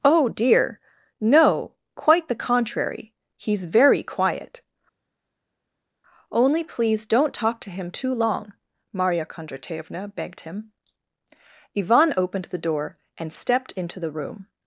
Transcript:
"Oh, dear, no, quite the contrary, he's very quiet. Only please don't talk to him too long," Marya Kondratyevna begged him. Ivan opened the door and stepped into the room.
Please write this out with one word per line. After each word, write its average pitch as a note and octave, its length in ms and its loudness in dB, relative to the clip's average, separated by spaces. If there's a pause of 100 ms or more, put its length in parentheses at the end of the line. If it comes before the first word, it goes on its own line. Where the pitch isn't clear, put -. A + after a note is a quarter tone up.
"Oh, D4 260 4
dear, G#3 520 2 (400)
no, A3 540 4 (200)
quite E4+ 360 2
the A3+ 120 -4
contrary, - 720 -2 (220)
he's G3+ 300 -2
very A#3 360 4
quiet. - 600 -4 (1700)
Only C#4+ 320 2
please A3 420 0
don't C4+ 260 2
talk A3+ 280 -2
to G3 100 -6
him F3 220 -6
too C4 200 -2
long," A3+ 400 -2 (380)
Marya F3 360 0
Kondratyevna E3 880 -10
begged F3 240 -8
him. G#3 320 -10 (1040)
Ivan A#3 400 2
opened F#3 280 -2
the E3+ 200 -8
door D#3 320 -2 (220)
and D#3 120 -6
stepped B3+ 420 0
into E3+ 260 -8
the D#3+ 120 -4
room. D3+ 360 -8 (200)